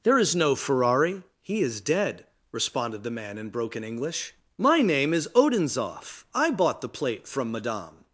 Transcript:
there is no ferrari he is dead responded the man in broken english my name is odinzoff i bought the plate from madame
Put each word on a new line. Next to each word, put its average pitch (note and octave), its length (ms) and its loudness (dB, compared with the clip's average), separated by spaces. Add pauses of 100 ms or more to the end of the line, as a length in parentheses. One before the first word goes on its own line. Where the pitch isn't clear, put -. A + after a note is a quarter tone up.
there C4 140 4
is E3+ 180 2
no D#3 200 4
ferrari C#3 640 2 (220)
he G#3+ 180 -4
is A#2 180 -2
dead D3 460 -2 (260)
responded A#2 520 -4
the A#2 80 -6
man G#2+ 260 -10
in G#2+ 140 -10
broken A2+ 320 -6
english A#2 500 -8 (240)
my D4 220 4
name D#3 320 4
is D#3+ 240 0
odinzoff D#3 880 0 (100)
i D4+ 180 2
bought E3+ 280 2
the - 80 -6
plate A#2+ 400 -4
from A#2+ 240 -4
madame G#2 600 -6